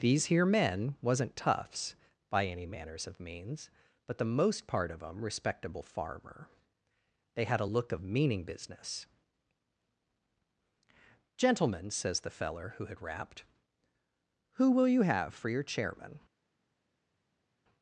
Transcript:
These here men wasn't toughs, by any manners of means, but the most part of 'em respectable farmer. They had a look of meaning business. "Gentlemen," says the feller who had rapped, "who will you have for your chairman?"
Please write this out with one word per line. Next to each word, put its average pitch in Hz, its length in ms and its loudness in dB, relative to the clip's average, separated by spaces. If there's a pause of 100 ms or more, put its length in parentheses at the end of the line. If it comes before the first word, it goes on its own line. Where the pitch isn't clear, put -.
These 131 240 4
here 170 220 4
men 139 520 2
wasn't 123 360 0
toughs, - 600 -2 (360)
by 101 160 2
any 87 180 -6
manners 82 400 -10
of - 140 -14
means, 90 500 -10 (380)
but - 100 -6
the 120 80 2
most 147 400 2
part 90 240 0
of 82 140 -10
'em 85 200 -10
respectable 98 600 -6
farmer. - 680 -10 (840)
They 117 100 0
had 113 160 2
a 107 40 0
look 113 280 0
of 92 100 -2
meaning 104 440 0
business. - 600 -12 (2250)
"Gentlemen," 117 540 4
says - 320 -2
the - 80 -8
feller 85 480 -6
who 95 80 -6
had - 160 -12
rapped, - 420 -10 (1080)
"who 262 200 4
will 254 160 6
you 247 140 6
have 101 320 2
for - 160 -6
your 131 140 -2
chairman?" - 560 -6 (1600)